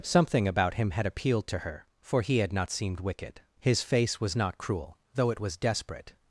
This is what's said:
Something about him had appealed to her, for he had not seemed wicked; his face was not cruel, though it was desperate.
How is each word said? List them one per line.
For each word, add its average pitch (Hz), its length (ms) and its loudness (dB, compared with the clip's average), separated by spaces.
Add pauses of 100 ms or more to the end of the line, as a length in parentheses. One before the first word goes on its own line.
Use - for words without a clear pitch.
Something 143 440 4
about 92 280 2
him 107 160 0
had 104 140 -2
appealed 113 420 0
to - 120 -4
her, 78 260 -10 (160)
for 131 200 0
he 123 180 2
had 95 120 0
not 95 200 0
seemed 92 280 -4
wicked; - 420 -6 (180)
his 123 240 2
face 120 360 2
was 101 160 -2
not 101 220 0
cruel, 82 400 -4 (160)
though 127 160 2
it 110 100 -4
was 98 180 -4
desperate. - 560 -4 (160)